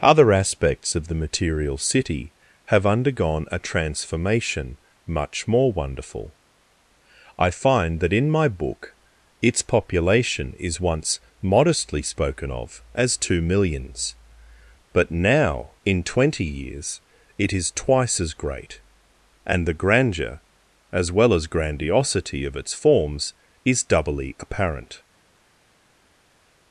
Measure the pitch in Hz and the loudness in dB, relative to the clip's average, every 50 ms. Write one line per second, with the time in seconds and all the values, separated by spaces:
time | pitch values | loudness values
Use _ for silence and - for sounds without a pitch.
0 | - 123 156 156 139 110 98 95 98 - - _ - 73 67 - - - - 87 | 6 6 8 8 8 6 6 4 2 -2 -2 _ 0 0 0 0 -6 -4 -4 -4
1 | 78 80 85 80 80 76 - - 92 82 80 76 76 71 69 69 - - - 135 | -4 -4 -4 -4 -4 -4 -4 -2 -2 0 0 0 -2 -4 -4 -4 -4 0 0 0
2 | 127 - 82 67 60 - _ _ _ _ _ _ _ - 113 104 95 101 104 117 | 0 0 -6 -6 -6 -12 _ _ _ _ _ _ _ 2 2 4 4 4 2 2
3 | 127 143 127 117 92 80 78 78 80 - - 87 - - - 92 80 78 73 - | 0 0 0 0 0 0 0 -2 -2 -4 -6 -8 -8 -4 -2 -2 -2 -2 -4 -6
4 | - - 82 82 85 98 110 117 - - - 80 69 64 67 _ _ _ _ _ | -6 -6 -4 -2 0 0 0 0 0 -4 -6 -6 -8 -8 -12 _ _ _ _ _
5 | _ - 82 80 71 - - - - - 110 123 135 131 101 87 71 67 65 - | _ -4 -4 -4 -4 -4 -8 -8 -2 0 2 2 2 2 0 -2 -6 -6 -8 -10
6 | - - - - 52 - _ _ _ _ _ _ _ _ _ _ _ _ _ _ | -12 -12 -12 -12 -12 -12 _ _ _ _ _ _ _ _ _ _ _ _ _ _
7 | _ _ _ - - - _ - 85 90 - - - 135 135 117 85 82 82 80 | _ _ _ -20 -20 -20 _ 0 0 0 0 2 2 4 4 4 2 0 0 0
8 | 87 82 95 113 139 151 156 160 160 143 101 85 78 64 55 _ - - _ _ | 0 2 2 2 2 2 2 2 2 0 0 -2 -6 -6 -6 _ -14 -20 _ _
9 | _ _ _ _ _ _ _ _ - 117 - - - - - 110 - - 95 87 | _ _ _ _ _ _ _ _ 2 2 2 2 -2 2 0 0 0 2 0 0
10 | 82 92 104 120 120 - - - 69 64 - - - 90 80 - 87 87 80 78 | 2 4 4 2 2 0 -4 -6 -6 -8 -8 -6 -6 -6 -4 -2 -2 -2 -2 -2
11 | 78 - - - _ _ _ _ - 92 98 117 147 170 80 - - - - 73 | -4 -6 -8 -8 _ _ _ _ 0 4 4 6 6 4 2 0 -4 -4 -4 -4
12 | 69 - - - 80 69 67 - - 67 64 60 60 - - - - - - 113 | -4 -4 -4 -2 -2 -2 -2 -6 -8 -8 -6 -8 -10 -12 -14 -20 -20 -8 -2 -2
13 | 127 131 - - - - 95 85 82 82 92 101 101 87 76 67 64 62 - - | 0 0 0 -4 0 0 0 0 2 2 2 2 2 0 -2 -6 -8 -12 -10 -8
14 | - - - _ - _ - - - - - - - - - _ _ _ - 90 | -10 -10 -10 _ -20 _ -20 -20 -20 -20 -20 -20 -20 -20 -20 _ _ _ 0 0
15 | 87 - 80 85 87 104 131 156 139 87 71 60 62 - _ _ _ 101 98 90 | 2 2 0 0 2 4 4 4 2 2 0 -4 -8 -12 _ _ _ 0 0 0
16 | 85 - - 123 131 151 151 - 92 78 71 67 69 64 - 73 - - - - | 0 0 2 2 2 2 2 -2 -6 -6 -6 -8 -10 -12 -12 -12 -10 -12 -12 -12
17 | _ _ _ _ _ _ _ - 101 - 104 95 87 - _ - - - 131 131 | _ _ _ _ _ _ _ -2 -2 0 0 -2 -2 -4 _ -4 0 2 2 2
18 | 127 113 - - 90 80 - - - 73 67 60 - - - - _ _ _ _ | 2 0 -2 -2 -4 -4 -6 -8 -8 -8 -8 -8 -14 -16 -20 -20 _ _ _ _
19 | _ _ _ _ _ _ _ _ _ - - 87 85 87 82 - - 95 107 123 | _ _ _ _ _ _ _ _ _ -2 -2 0 0 0 -2 0 2 4 4 4
20 | 131 120 90 80 69 55 65 82 _ _ _ _ _ _ _ _ _ _ - 92 | 4 2 0 -2 -6 -6 -8 -14 _ _ _ _ _ _ _ _ _ _ -2 -2
21 | 87 85 87 101 117 123 101 82 80 80 - 82 78 76 73 67 78 76 92 127 | -2 2 4 4 6 6 4 2 0 -2 -4 -4 -2 -2 -4 -4 -2 0 2 2
22 | 135 - - 90 - - - 69 69 69 67 69 65 - - - - 151 147 107 | 0 0 -2 -4 -4 -4 -8 -6 -6 -6 -8 -10 -10 -10 -12 2 4 4 4 4
23 | 78 73 73 71 - - _ _ _ _ _ _ _ 123 127 - - _ 101 82 | 2 -2 -4 -8 -8 -10 _ _ _ _ _ _ _ 0 0 0 0 _ 2 2
24 | 73 76 73 69 67 67 - - - _ - - 98 87 73 64 60 _ - - | 2 0 -4 -4 -6 -10 -12 -14 -14 _ -4 -2 -2 -2 -2 -6 -12 _ -20 -20
25 | _ _ _ _ _ _ _ _ _ _ _ _ _ _ _ _ _ _ _ _ | _ _ _ _ _ _ _ _ _ _ _ _ _ _ _ _ _ _ _ _
26 | _ _ _ _ _ _ _ _ _ _ _ _ _ _ | _ _ _ _ _ _ _ _ _ _ _ _ _ _